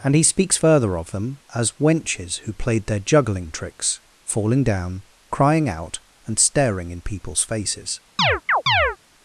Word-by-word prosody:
And 135 Hz, +1 st, +2 dB
he 160 Hz, -, +5 dB
speaks 190 Hz, +3 st, +5 dB
further 150 Hz, -, +3 dB
of 80 Hz, 0 st, -9 dB
them 120 Hz, +8 st, -7 dB, 0.2 s
as 115 Hz, -2 st, 0 dB
"wenches 140 Hz, -, -1 dB
who 110 Hz, -, -10 dB
played 110 Hz, -3 st, -3 dB
their 105 Hz, -2 st, -3 dB
juggling 100 Hz, -, +1 dB
tricks, -, -, -3 dB, 0.2 s
falling 115 Hz, +6 st, 0 dB
down, 95 Hz, -5 st, -3 dB, 0.3 s
crying 150 Hz, +1 st, +2 dB
out, 80 Hz, -5 st, -8 dB, 0.3 s
and 110 Hz, -2 st, -7 dB
staring 100 Hz, -, +3 dB
in 85 Hz, 0 st, -12 dB
people's 90 Hz, -2 st, -2 dB
faces." 110 Hz, -4 st, -4 dB
110 Hz, 145 wpm, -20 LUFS, 95-140 Hz, 0.3 s, he